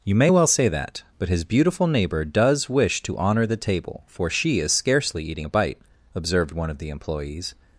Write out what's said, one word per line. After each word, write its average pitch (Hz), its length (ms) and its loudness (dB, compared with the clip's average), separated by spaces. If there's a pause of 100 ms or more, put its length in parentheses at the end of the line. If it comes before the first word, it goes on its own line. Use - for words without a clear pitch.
"You 101 120 0
may 139 160 6
well 175 180 6
say 127 220 2
that, 73 340 -4 (140)
but 92 100 -2
his 85 160 0
beautiful 160 420 2
neighbor 90 380 0
does 120 460 2
wish 127 340 0
to - 140 -6
honor 107 280 2
the 110 120 -2
table, - 500 -4
for 85 220 -4
she 160 300 0
is 76 120 -2
scarcely 127 540 0
eating 78 200 -6
a 76 60 -8
bite," 95 320 0 (340)
observed 82 400 0
one 82 160 -4
of 76 100 -8
the 78 100 -8
employees. 73 680 -8 (240)